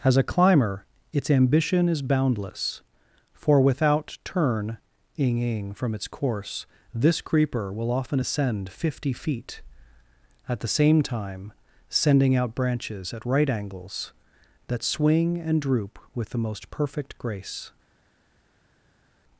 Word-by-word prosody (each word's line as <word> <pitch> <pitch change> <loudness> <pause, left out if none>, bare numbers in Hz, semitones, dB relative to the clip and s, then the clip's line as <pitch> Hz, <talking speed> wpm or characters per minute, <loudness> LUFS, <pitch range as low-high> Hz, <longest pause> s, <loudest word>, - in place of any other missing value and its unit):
As 130 -1 +5
a 135 - +6
climber 140 - +4 0.3
its 145 -2 -1
ambition 155 +6 +4
is 165 -4 0
boundless, 130 -8 -1 0.5
for 145 -2 +4
without 150 +3 +2
turn 115 - -1 0.4
ing 125 -5 +1
ing 110 -4 -3
from 115 +2 -3
its 105 -1 -5
course 115 -8 -4 0.3
this 155 +8 +3
Creeper 135 -11 0
will 115 +4 -3
often 130 +2 -1
ascend 125 -7 -1
fifty 145 - -3
feet, 125 -1 -6 0.9
at 120 -3 -3
the 115 - -4
same 150 +5 +5
time 100 -6 -7 0.4
sending 135 -3 +5
out 125 -3 0
branches 120 -7 -3
at 115 0 -10
right 140 +3 +3
angles, 100 -5 -6 0.6
that 120 -1 -3
swing 160 +3 +2
and 160 -1 0
droop 125 -8 -2 0.2
with 115 -4 -5
the 125 - -4
most 110 -4 -5
perfect 145 -1 -5
grace. 105 -5 -7
130 Hz, 125 wpm, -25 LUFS, 110-150 Hz, 0.9 s, a